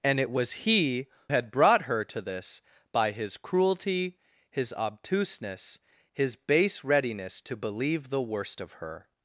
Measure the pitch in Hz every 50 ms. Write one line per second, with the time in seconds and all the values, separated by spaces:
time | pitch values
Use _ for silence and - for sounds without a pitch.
0 | - 139 139 135 135 - 123 127 123 - - - - 220 226 208 165 135 127 123
1 | 135 _ _ _ _ - 143 127 120 113 104 131 151 196 233 208 143 135 123 110
2 | 104 - - 113 95 98 92 92 92 - - - _ _ _ _ _ _ - 120
3 | 110 107 104 110 110 101 - - - - - 180 185 190 190 180 - 202 185 180
4 | 180 180 _ _ _ _ _ _ _ _ _ - 127 - - - 110 107 104 -
5 | - - 190 196 202 - - - 117 101 95 - - - - - _ _ _ _
6 | _ _ _ - 139 131 - _ _ - 143 160 196 202 - - - 131 143 143
7 | 131 123 110 101 92 92 - - _ - 123 107 107 107 104 110 131 147 160 160
8 | 135 127 139 135 127 113 107 101 98 - - - 92 85 - - 82 80 80 82
9 | - _ _ _